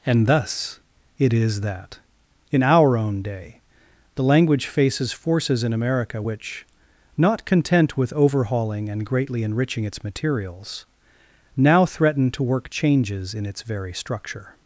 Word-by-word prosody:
And 120 Hz, -5 st, +3 dB
thus 145 Hz, +1 st, 0 dB, 0.4 s
it 135 Hz, -3 st, +3 dB
is 110 Hz, -3 st, +1 dB
that, 100 Hz, -2 st, -8 dB, 0.5 s
in 135 Hz, -3 st, +3 dB
our 145 Hz, -3 st, +6 dB
own 105 Hz, -3 st, -3 dB
day, 95 Hz, -3 st, -11 dB, 0.6 s
the 135 Hz, -, -2 dB
language 145 Hz, 0 st, +4 dB
faces 135 Hz, -3 st, 0 dB
forces 150 Hz, -7 st, -1 dB
in 115 Hz, -1 st, -1 dB
America 120 Hz, -1 st, -2 dB
which, 110 Hz, -1 st, -8 dB, 0.5 s
not 200 Hz, +8 st, +2 dB
content 175 Hz, -4 st, +3 dB
with 130 Hz, -3 st, -1 dB
overhauling 120 Hz, -7 st, 0 dB
and 105 Hz, +1 st, -6 dB
greatly 130 Hz, 0 st, -2 dB
enriching 115 Hz, +2 st, -3 dB
its 105 Hz, 0 st, -8 dB
materials, 105 Hz, -, -6 dB, 0.7 s
now 155 Hz, +7 st, +6 dB
threaten 150 Hz, -6 st, +1 dB
to 135 Hz, -, -5 dB
work 130 Hz, 0 st, -2 dB
changes 120 Hz, -, 0 dB
in 105 Hz, -2 st, -7 dB
its 100 Hz, -1 st, -9 dB
very 95 Hz, -5 st, -8 dB
structure. -, -, -8 dB
125 Hz, 140 wpm, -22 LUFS, 105-145 Hz, 0.7 s, our